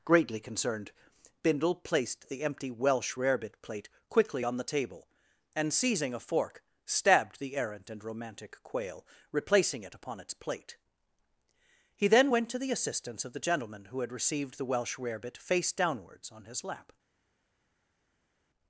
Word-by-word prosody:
Greatly 160 -10 +5
concerned, 110 -2 -3 0.5
Bindle 160 +2 +3
placed 130 -9 -2
the 135 +2 -6
empty 140 -3 -3
Welsh 130 0 +1
rarebit 130 -4 0
plate 105 -3 -9 0.2
quickly 210 - +3
on 120 +1 -1
the 125 - -3
table 140 -2 -3 0.5
and, 155 -1 0
seizing 160 - +3
a 120 - -5
fork, - - -2 0.2
stabbed - - +5
the 140 0 -7
errant 105 -6 -4
and 110 -1 -11
romantic 110 -1 -10
quail, - - -6 0.2
replacing 185 +6 +3
it - - -14
upon - - -10
its - - -7
plate. 470 +1 -8 1.2
He 205 - +3
then 255 +6 +8
went 235 -2 +3
to 250 +1 -3
the 265 -1 -1
assistance 120 - -2
of 130 - -11
the - - -7
gentleman 110 -12 -2
who 130 +3 -6
had 120 - -4
received 140 +2 -1
the 135 - -4
Welsh 125 -1 -2
rarebit 120 0 -6
face 180 -2 +2
downwards - - -2
on - - -19
his - - -5
lap. - - -10
130 Hz, 155 wpm, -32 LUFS, 115-165 Hz, 1.2 s, then